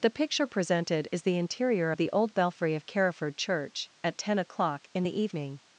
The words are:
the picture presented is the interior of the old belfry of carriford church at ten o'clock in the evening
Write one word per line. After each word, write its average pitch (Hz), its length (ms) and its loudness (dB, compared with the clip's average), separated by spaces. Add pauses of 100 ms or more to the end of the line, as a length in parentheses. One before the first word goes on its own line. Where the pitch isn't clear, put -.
the 226 80 4
picture 294 380 0
presented 170 640 0
is 180 120 -4
the 180 140 2
interior 175 540 0
of 160 80 0
the 170 160 0
old 214 220 2
belfry 175 400 2
of 151 100 -6
carriford 175 500 0
church - 540 -4 (140)
at 170 120 -2
ten 208 220 -2
o'clock 170 560 -2
in 180 120 0
the 180 140 -2
evening 147 440 -4 (180)